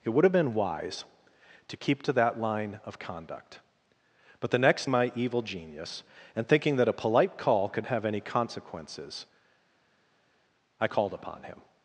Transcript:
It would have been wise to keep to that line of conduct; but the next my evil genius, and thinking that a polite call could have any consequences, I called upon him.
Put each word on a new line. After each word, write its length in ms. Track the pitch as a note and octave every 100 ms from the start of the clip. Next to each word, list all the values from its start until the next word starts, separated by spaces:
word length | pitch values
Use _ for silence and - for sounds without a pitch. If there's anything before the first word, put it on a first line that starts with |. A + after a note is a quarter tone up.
It 60 | A#2+
would 140 | A#2+
have 100 | F#3
been 200 | F3+ C#3+
wise 520 | G#2+ G2 D#2 F2 - - _ _ _ - - -
to 100 | -
keep 240 | - -
to 100 | -
that 260 | B2+ A#2 A2+
line 400 | A2+ G#2+ G#2+ F#2
of 140 | - -
conduct; 600 | - F2 E2 C2 _ - _ _ _ _ _ _ _ -
but 100 | A#2
the 100 | B2
next 280 | C3+ - -
my 220 | B2+ B2
evil 260 | A#2+ B2 A#2+
genius, 640 | A2 F#2+ D#2+ D2 E2+ - - - -
and 120 | - A2+
thinking 280 | D3+ D3+
that 140 | C3+ A2+
a 40 |
polite 440 | - A2+ A#2 F#3 -
call 320 | - G#2+ G2+
could 180 | - G#2
have 180 | A#2+
any 160 | G#2+ G#2
consequences, 1040 | - B2 A#2 - - E2+ D2+ - - - - _ _ _ _ _ _ _ _ _ _ _ _ _ _ _
I 80 | A2
called 280 | - G2+
upon 300 | F2 - D#2+
him. 160 | - - _ _